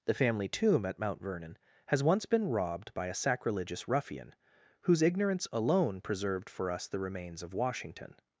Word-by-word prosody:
The - - +3
family 115 -7 +2
tomb 205 - +3
at 95 - -5
Mount 105 -3 -3
Vernon 85 -4 -8 0.3
has 145 -2 +2
once 180 +8 +4
been 225 -4 +2
robbed 85 +3 -2
by 90 - -4
a 90 - -4
sacrilegious 100 -7 -1
ruffian, 95 - -2 0.5
whose 170 -3 +5
ignorance 190 +2 +2
alone 115 - +2
preserved 95 -2 -3
for 90 -1 -3
us 90 - -5
the 100 - -4
remains 90 -3 -7
of 85 +1 -11
Washington. 125 +5 -4
100 Hz, 170 wpm, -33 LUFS, 90-145 Hz, 0.5 s, whose